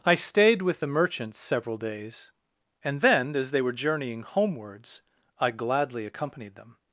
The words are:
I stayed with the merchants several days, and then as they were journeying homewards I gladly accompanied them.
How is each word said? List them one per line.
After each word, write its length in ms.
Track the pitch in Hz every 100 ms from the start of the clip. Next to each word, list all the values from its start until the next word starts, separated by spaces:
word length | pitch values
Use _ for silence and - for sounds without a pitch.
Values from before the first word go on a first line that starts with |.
I 120 | -
stayed 480 | 170 - 208 214 220
with 180 | 185 160
the 80 | 147
merchants 500 | 147 175 - 110 -
several 400 | - 127 117 113
days, 540 | 110 107 107 - - _ _ _ _ _
and 180 | 143 143
then 340 | 240 175 127
as 160 | 147 131
they 100 | 139
were 120 | 123
journeying 500 | 120 147 156 131 113
homewards 800 | 110 190 208 139 104 101 - - _ _ _ _
I 100 | 123
gladly 540 | 113 117 135 139 120
accompanied 500 | 107 - 147 135 104
them. 220 | 98 110 117 _